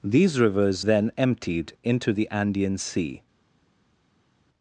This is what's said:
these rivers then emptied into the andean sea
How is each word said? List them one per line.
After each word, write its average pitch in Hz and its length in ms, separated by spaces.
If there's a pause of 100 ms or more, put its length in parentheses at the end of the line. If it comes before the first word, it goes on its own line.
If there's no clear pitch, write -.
these 143 360
rivers 98 460
then 107 360
emptied 113 560 (100)
into 120 300
the 104 180
andean 101 480
sea 76 440 (1400)